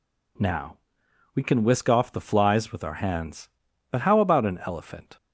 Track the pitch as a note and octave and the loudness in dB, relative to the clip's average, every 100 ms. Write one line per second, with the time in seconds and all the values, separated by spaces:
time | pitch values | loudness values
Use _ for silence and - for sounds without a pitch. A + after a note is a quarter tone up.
0 | _ _ _ - G#2 E2 C#2+ - _ _ | _ _ _ -4 -2 -2 -8 -18 _ _
1 | _ _ _ - - B2+ G#2+ B2+ - A#2+ | _ _ _ -8 0 2 2 2 2 0
2 | - - - G#2 G2+ G#2+ A2 A2 F2 D2+ | 0 -8 0 2 4 2 -2 -10 -10 -6
3 | G2 E2+ D#2+ - - _ _ _ _ B2+ | -4 -4 -6 -14 -20 _ _ _ _ -4
4 | F#3 G#3+ G3 D#3 G#2+ F2+ - E2 - E2 | 2 2 4 2 2 -4 -8 -10 -12 -18
5 | - - _ | -18 -20 _